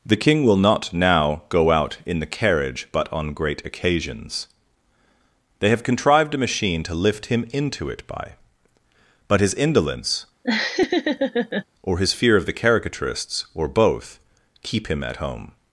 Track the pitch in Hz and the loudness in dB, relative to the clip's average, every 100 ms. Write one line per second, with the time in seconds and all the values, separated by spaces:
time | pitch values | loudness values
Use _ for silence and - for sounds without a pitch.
0 | - 107 147 151 131 98 98 104 - 87 | 2 2 4 4 4 6 4 2 -2 0
1 | 92 85 76 76 _ 90 80 80 71 - | 4 4 2 -2 _ 2 4 4 0 -8
2 | - 85 78 - 110 82 69 64 - 80 | -6 -6 -6 -2 0 0 -2 -8 -6 -4
3 | 76 80 76 73 76 73 - - 90 85 | -2 -4 -6 -4 -4 -4 -10 -4 0 0
4 | 78 57 57 - - _ _ _ _ _ | -4 -10 -10 -12 -12 _ _ _ _ _
5 | _ _ _ _ _ _ 101 117 - 123 | _ _ _ _ _ _ 0 0 -2 0
6 | 143 147 151 147 120 - 104 82 80 82 | 4 4 2 -2 -2 -2 -2 -2 -4 0
7 | 101 107 - 117 117 139 143 - 69 57 | 0 0 -4 -4 -2 -4 -4 -4 -8 -8
8 | - - - - _ _ _ _ _ _ | -10 -12 -12 -16 _ _ _ _ _ _
9 | _ _ _ 101 98 107 147 135 73 62 | _ _ _ 4 4 2 2 2 2 -4
10 | - - - _ - 311 - - 370 349 | -6 -6 -8 _ -2 -2 -2 -2 0 0
11 | 311 277 269 240 - 196 - _ - 87 | -2 -2 -2 -2 -4 -8 -10 _ -4 0
12 | 95 - 120 104 85 - 117 110 82 - | 0 2 4 4 2 -2 2 2 -2 -6
13 | 67 - - - - - 76 69 107 60 | -6 -6 -8 -10 -10 -6 -2 4 4 2
14 | - - _ _ _ _ - 107 - 76 | -8 -20 _ _ _ _ -6 -6 -4 -6
15 | 64 - 71 58 50 _ _ | -4 -6 -8 -8 -14 _ _